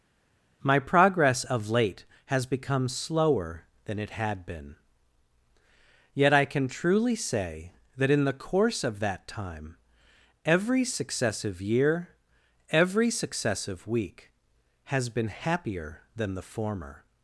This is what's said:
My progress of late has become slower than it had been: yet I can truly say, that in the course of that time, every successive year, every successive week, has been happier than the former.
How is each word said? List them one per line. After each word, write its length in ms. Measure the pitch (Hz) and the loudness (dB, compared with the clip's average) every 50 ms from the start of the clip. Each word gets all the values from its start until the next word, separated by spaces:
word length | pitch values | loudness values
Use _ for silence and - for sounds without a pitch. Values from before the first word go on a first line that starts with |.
| _ _ _ _ _ _ _ _ _ _ _ _ - | _ _ _ _ _ _ _ _ _ _ _ _ 0
My 160 | 135 139 139 | 2 2 2
progress 640 | 135 - - 175 180 202 185 180 151 135 123 - - | 2 2 4 6 6 6 6 4 4 4 4 2 -2
of 260 | - 131 117 104 104 | -4 -4 -4 -2 0
late 360 | 110 120 117 95 87 - - _ - _ _ | 2 2 2 2 0 -8 -20 _ -20 _ _
has 200 | - 135 131 127 | -2 -2 -2 0
become 420 | 127 139 131 135 - 139 131 127 | -2 -4 -4 -2 -2 -2 0 0
slower 800 | 123 127 - - - 160 160 156 156 139 104 85 82 82 80 - _ _ _ _ | -2 -4 -6 -8 -2 0 2 4 4 4 2 0 -4 -10 -12 -16 _ _ _ _
than 140 | - 107 101 | -6 -6 -4
it 120 | 104 - | -6 -6
had 340 | - 110 113 107 104 95 85 | -4 -4 -2 -2 -2 -4 -8
been: 300 | 92 87 78 71 71 73 _ _ _ _ _ _ _ _ _ _ _ _ _ _ _ _ _ _ _ _ _ _ _ _ _ _ _ _ | -12 -12 -12 -12 -16 -18 _ _ _ _ _ _ _ _ _ _ _ _ _ _ _ _ _ _ _ _ _ _ _ _ _ _ _ _
yet 200 | 139 139 143 143 | 4 6 6 8
I 120 | 143 139 | 6 4
can 220 | 131 - 147 135 | 4 0 -2 -2
truly 480 | 127 - - - 170 190 214 226 247 233 | -2 -4 -2 2 2 4 4 2 0 0
say, 580 | - - - - 107 92 85 80 80 82 87 _ _ _ _ _ | -2 -4 -2 -2 -2 -2 -2 -6 -10 -14 -16 _ _ _ _ _
that 140 | 131 135 131 | 0 2 4
in 140 | 147 147 143 | 4 4 4
the 80 | 139 131 | 0 -2
course 500 | 131 - - - 190 214 233 226 - - | -4 -8 -2 0 2 2 2 0 -2 -4
of 160 | 123 107 101 | -4 -4 -2
that 280 | 107 101 92 - _ | -4 -4 -4 -6 _
time, 480 | - - 113 101 90 82 76 78 80 80 _ _ _ _ _ _ _ _ _ _ _ _ _ _ | -14 -10 -10 -8 -8 -10 -12 -14 -16 -16 _ _ _ _ _ _ _ _ _ _ _ _ _ _
every 400 | 151 165 180 202 233 254 262 254 | 2 2 2 2 0 0 0 0
successive 760 | 247 - - 135 - - - 127 110 101 - - 107 92 85 | -2 -4 -6 -6 -6 -2 0 0 0 0 -2 -6 -6 -6 -4
year, 480 | 98 101 113 123 139 151 160 170 175 - - _ _ _ _ _ _ _ _ _ _ _ | -2 0 2 4 4 2 2 0 -4 -10 -18 _ _ _ _ _ _ _ _ _ _ _
every 420 | - 156 180 185 190 214 233 233 | 2 2 2 4 2 2 2 2
successive 800 | 220 - - - - - - 117 98 - - - 95 85 - | 0 -2 -6 -6 -6 -4 -2 -2 -2 -2 -4 -8 -8 -8 -6
week, 440 | 104 113 120 101 85 - - - _ _ _ _ _ _ _ _ _ _ _ _ | -2 -2 -2 -2 -2 -8 -18 -20 _ _ _ _ _ _ _ _ _ _ _ _
has 240 | - 139 135 123 120 | -4 -2 -2 -2 -2
been 180 | 107 123 113 | -2 -2 -2
happier 760 | 107 - - - 165 165 180 - 120 98 87 78 76 76 - _ _ _ | -2 -6 -6 -4 -2 -2 -2 -4 -6 -6 -6 -8 -10 -14 -16 _ _ _
than 180 | 110 110 98 95 | -4 -4 -4 -4
the 80 | 90 | -8
former. 600 | - - - 113 110 107 104 95 78 69 69 - _ _ _ _ | -10 -10 -8 -6 -4 -4 -4 -6 -8 -12 -16 -20 _ _ _ _